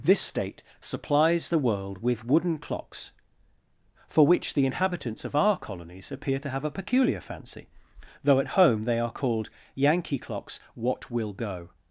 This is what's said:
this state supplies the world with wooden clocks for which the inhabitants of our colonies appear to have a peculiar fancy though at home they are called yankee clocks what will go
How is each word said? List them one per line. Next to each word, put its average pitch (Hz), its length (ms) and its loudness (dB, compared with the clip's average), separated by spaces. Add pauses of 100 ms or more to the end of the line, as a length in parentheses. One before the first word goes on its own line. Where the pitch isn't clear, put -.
this 180 160 4
state - 440 -4 (160)
supplies 151 680 0
the 170 100 2
world 98 400 0
with 113 260 -2
wooden 156 340 2
clocks - 540 -10 (960)
for 151 180 6
which - 280 2
the 135 120 2
inhabitants 131 600 -2
of 110 100 -4
our 175 220 2
colonies 90 520 -10
appear 135 300 -4
to 135 100 -6
have 131 140 -4
a 147 80 -4
peculiar 180 480 0
fancy - 480 -12 (560)
though 139 160 6
at 135 100 0
home 123 360 4
they 117 160 2
are 117 100 0
called 113 400 -2 (240)
yankee 143 440 0
clocks - 420 -8 (160)
what 120 340 -2
will 113 240 -2
go 95 380 -6 (200)